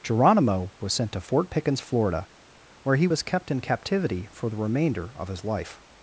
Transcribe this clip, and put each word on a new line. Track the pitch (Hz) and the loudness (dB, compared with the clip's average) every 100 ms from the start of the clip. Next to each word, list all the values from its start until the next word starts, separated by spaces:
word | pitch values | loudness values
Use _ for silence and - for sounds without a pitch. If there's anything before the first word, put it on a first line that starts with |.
Geronimo | - 113 143 214 123 95 92 - | 0 4 6 6 4 2 -2 -6
was | 98 | -4
sent | - 113 | -2 -2
to | - | -4
Fort | - 135 180 | 0 0 0
Pickens, | 156 147 135 | -2 -2 -2
Florida, | - 120 104 82 98 - - - - - | -2 0 2 0 -6 -18 -20 -20 -20 -8
where | 135 135 | 0 2
he | 180 | 2
was | 160 | 0
kept | - 180 - | -2 -4 -2
in | 135 | -4
captivity | - 120 - 196 175 90 104 | -2 -4 -2 -2 0 -4 -6
for | - 117 | -6 -6
the | 107 | -2
remainder | 107 123 160 104 98 - | -2 0 0 -2 -6 -8
of | 95 | -8
his | 92 | -6
life. | 104 104 87 - - - | -4 -4 -6 -14 -20 -20